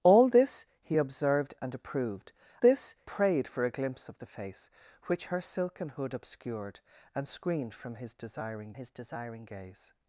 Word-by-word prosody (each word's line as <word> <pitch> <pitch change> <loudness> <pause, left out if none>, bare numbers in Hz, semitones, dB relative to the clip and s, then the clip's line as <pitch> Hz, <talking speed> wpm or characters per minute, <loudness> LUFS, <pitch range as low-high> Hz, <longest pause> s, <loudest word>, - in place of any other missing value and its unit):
All 215 +8 +11
this 255 - +6 0.2
he 155 - -1
observed 140 -1 +2
and 130 0 -6
approved, 120 -6 -5 0.3
this 260 - +6
prayed 190 -10 +2
for 125 - -3
a 125 - +1
glimpse 135 0 -5
of - - -16
the 125 - -13
face 100 -5 -11 0.4
which 175 0 -1
her 180 0 -2
silken 180 -2 -1
hood 135 -1 -6
obscured 110 -5 -7 0.3
and 140 0 -3
screened 145 - -3
from 120 +5 -11
his 115 -1 -9
desiring 110 -2 -8
his 130 -2 -12
desiring 120 -2 -10
gaze. 95 -2 -14
130 Hz, 160 wpm, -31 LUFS, 115-175 Hz, 0.4 s, All